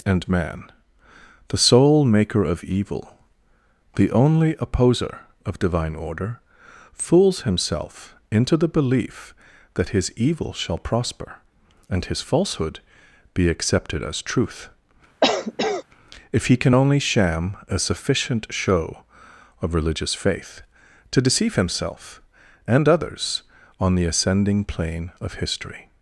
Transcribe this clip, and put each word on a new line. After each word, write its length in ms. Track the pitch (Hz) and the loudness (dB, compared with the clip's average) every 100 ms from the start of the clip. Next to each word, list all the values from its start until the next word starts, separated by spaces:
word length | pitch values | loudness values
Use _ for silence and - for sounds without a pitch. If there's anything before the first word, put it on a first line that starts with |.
And 220 | - 92 - | 0 -2 0
Man, 440 | 90 78 90 - _ _ _ _ - - _ _ | -2 -2 -10 -18 _ _ _ _ -20 -20 _ _
the 80 | - | 0
sole 480 | - 123 143 151 | 6 6 8 6
maker 380 | 135 107 107 107 | 6 4 4 2
of 200 | 80 85 | 0 -2
evil, 540 | 82 95 98 - - _ _ _ _ _ _ _ _ | -2 -2 -2 -6 -10 _ _ _ _ _ _ _ _
the 160 | - 98 | 0 2
only 440 | 110 143 160 160 160 | 4 4 4 0 -2
opposer 640 | 117 - 123 120 - - - _ | -4 2 4 2 -4 -10 -20 _
of 140 | - 90 | -10 -4
Divine 360 | 95 85 80 | -2 0 -2
Order, 460 | 78 78 78 101 120 _ _ - - - | -6 -10 -6 -8 -8 _ _ -20 -20 -20
fools 500 | - - 170 196 185 | -12 2 4 4 2
himself 760 | 113 87 - 76 - - - _ _ | -2 -2 -2 -6 -8 -14 -20 _ _
into 260 | 107 127 160 | 0 2 2
the 100 | 165 | 2
belief 680 | 160 131 127 - - - _ - - _ | 0 0 0 -2 -10 -20 _ -20 -20 _
that 140 | - 90 | -4 -2
his 220 | 98 - | -2 -4
evil 380 | - 123 170 - | -2 -2 -2 -6
shall 240 | - - 82 | -8 -6 -6
prosper 600 | - 113 123 - - - _ _ _ _ _ | -2 -2 -4 -10 -16 -16 _ _ _ _ _
and 160 | 90 | -4
his 160 | - - | -4 -6
falsehood 580 | - 139 196 - 80 - _ _ _ _ _ | -2 0 0 -4 -6 -8 _ _ _ _ _
be 140 | - 87 | 0 0
accepted 540 | 80 - 92 - 80 | 0 -2 -2 -2 -8
as 200 | 52 - | -6 -8
truth, 480 | - - 101 - - _ _ _ _ _ - - - - 440 381 - _ _ - _ | -4 -2 -2 -6 -20 _ _ _ _ _ 0 0 -6 -4 -4 -4 -8 _ _ -20 _
if 140 | 120 - | -2 2
he 100 | 127 | 4
can 180 | 139 | 6
only 280 | 123 139 143 | 4 4 2
sham 560 | - 120 90 80 87 98 - | 0 2 2 0 -4 -8 -6
a 100 | 95 | -4
sufficient 680 | - - - 131 - 117 - | -2 -4 0 -2 0 -4 -4
show 520 | - - 90 80 - _ - - - _ _ | -6 0 0 0 -12 _ -20 -20 -20 _ _
of 120 | 85 | -2
religious 400 | 82 80 80 76 | 0 0 -2 -4
faith 480 | - 101 - - - - _ _ _ _ | -2 -2 -2 -8 -20 -20 _ _ _ _
to 120 | 120 | 0
deceive 340 | 127 - 226 - | 2 0 0 0
himself 680 | 90 - - - - - _ _ _ _ - | -2 -4 -8 -10 -20 -20 _ _ _ _ 0
and 200 | 127 151 | 2 4
others 540 | 165 - - - - _ _ _ _ | 2 0 -8 -8 -8 _ _ _ _
on 160 | 92 90 | 2 2
the 100 | 85 | 0
ascending 580 | - - 98 101 101 | 0 0 2 2 0
plane 480 | 101 - 82 82 87 _ | -2 -6 -6 -6 -10 _
of 140 | 104 | -12
History. 540 | - 90 - - - - _ | -8 -8 -8 -10 -16 -20 _